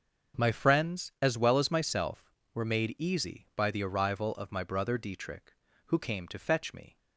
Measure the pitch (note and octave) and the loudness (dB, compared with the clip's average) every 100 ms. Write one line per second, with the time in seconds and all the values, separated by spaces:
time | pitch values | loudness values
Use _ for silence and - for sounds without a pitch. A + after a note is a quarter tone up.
0 | _ _ _ - A#2 - C#3 C#3+ E3 F3+ | _ _ _ 0 2 4 6 6 2 -6
1 | - _ C3+ A#2 A#2 C3+ C#3+ D#3+ D#3+ G2+ | -10 _ 0 4 4 4 2 0 0 -2
2 | E2 - _ _ _ A#2 A2+ A2+ A2+ - | -2 -6 _ _ _ -4 0 0 0 -2
3 | E3 F#3 - - _ - G#2 G2+ G2 F#2+ | -2 -2 -4 -8 _ -2 0 0 -2 0
4 | G2 G2 G#2+ - G2+ G2 F2+ F#2+ G#2 A#2+ | 0 0 -4 -4 -6 -6 -2 -2 0 -2
5 | G#2 F#2 - D2+ - _ _ _ _ E3 | -4 -8 -10 -12 -14 _ _ _ _ -2
6 | - G2+ F2+ - - D#3+ - - - _ | -2 -6 -6 -10 -2 -2 -2 -14 -18 _
7 | _ | _